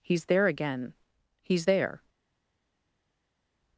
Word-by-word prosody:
HE'S 175 -3 -2
THERE 190 +3 +4
AGAIN! 140 -7 -4 0.5
HE'S 180 -2 -1
THERE! 190 +1 +1
175 Hz, 80 wpm, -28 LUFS, 150-190 Hz, 0.5 s, THERE